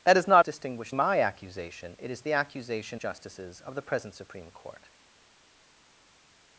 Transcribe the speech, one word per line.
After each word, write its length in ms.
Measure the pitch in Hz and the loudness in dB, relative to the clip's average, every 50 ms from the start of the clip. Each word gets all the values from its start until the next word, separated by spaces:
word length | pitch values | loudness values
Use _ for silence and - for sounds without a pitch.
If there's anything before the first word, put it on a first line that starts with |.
| _ | _
That 140 | 180 185 | 8 6
is 100 | 185 175 | 6 8
not 180 | 196 196 175 170 | 8 8 8 8
distinguished 520 | 160 143 - - 135 123 117 113 - | 6 0 -8 -10 -10 -8 -8 -8 -4
my 280 | 135 135 147 185 196 160 | 0 0 2 2 4 4
accusation. 760 | 120 101 95 - 101 92 92 98 85 85 - - - 87 90 - | 2 2 0 -4 -14 -12 -10 -10 -10 -10 -12 -12 -14 -14 -14 -12
It 120 | - 127 | -10 -10
is 100 | 127 110 | -10 -8
the 140 | - 151 151 | -4 0 0
accusation 680 | 143 147 143 - 139 117 123 117 110 104 - 120 117 | 0 0 -2 -6 -12 -6 -6 -6 -6 -6 -8 -10 -8
justices 600 | - 104 92 - - 98 - - 95 90 87 - | -8 -8 -8 -8 -14 -16 -14 -12 -14 -14 -14 -14
of 140 | - - 131 | -16 -10 -10
the 80 | 143 | -10
present 320 | 131 - 143 123 - 107 - | -6 -4 -4 -4 -4 -8 -16
Supreme 380 | - 98 - - 98 82 82 | -16 -18 -16 -16 -18 -18 -18
Court. 380 | - - - - - - - - _ _ _ _ _ _ _ _ _ _ _ _ _ _ _ _ _ _ _ _ _ _ _ _ _ _ _ _ _ _ _ _ _ | -20 -18 -18 -18 -18 -18 -20 -20 _ _ _ _ _ _ _ _ _ _ _ _ _ _ _ _ _ _ _ _ _ _ _ _ _ _ _ _ _ _ _ _ _